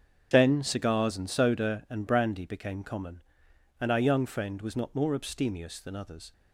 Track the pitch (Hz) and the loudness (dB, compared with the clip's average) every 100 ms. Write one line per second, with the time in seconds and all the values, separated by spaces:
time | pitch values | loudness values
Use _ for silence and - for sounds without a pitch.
0 | _ _ _ 131 127 143 139 123 117 110 | _ _ _ 8 8 4 0 -2 2 2
1 | 110 95 92 - 123 113 107 107 - 113 | 0 -2 -4 2 2 2 -2 -2 -6 -8
2 | 101 120 113 95 90 104 101 98 95 107 | 0 2 2 -4 -8 -8 -8 -8 -8 -8
3 | 90 90 _ _ _ - _ _ 120 117 | -8 -12 _ _ _ -20 _ _ 0 2
4 | 131 135 127 - 101 98 107 120 117 135 | 4 2 0 -4 -6 -6 -6 -4 -4 -2
5 | 156 139 - - 131 92 82 - - 98 | -2 -2 -6 -4 -4 -4 -10 -12 -10 -10
6 | 98 82 - _ _ | -10 -14 -18 _ _